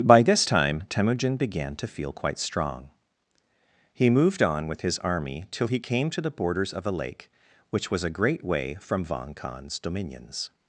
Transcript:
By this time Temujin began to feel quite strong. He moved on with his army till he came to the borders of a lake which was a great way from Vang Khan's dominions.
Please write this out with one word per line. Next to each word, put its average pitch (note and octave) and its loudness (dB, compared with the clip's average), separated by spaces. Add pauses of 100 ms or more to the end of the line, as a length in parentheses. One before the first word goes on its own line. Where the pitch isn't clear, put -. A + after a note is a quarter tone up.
By A#2+ 10
this G3+ 4
time D#2 2
Temujin B2 0
began F2 -4
to A#2 -8
feel C#2+ -8
quite - -4
strong. C#2 -4 (1000)
He B2 4
moved D#3+ 4
on D#2 2
with D#2 -6
his F2 -2
army E2 -4
till A#2+ -2
he A#2+ -2
came B2+ -2
to E3 -6
the D#3 -4
borders F#2 -2
of F#2+ -8
a G2+ -2
lake C#2+ -6 (400)
which - -2
was F2 -2
a E2+ 0
great G#2 0
way D2+ -2
from F#2+ -4
Vang D2 -6
Khan's C2+ -12
dominions. C#2 -8 (160)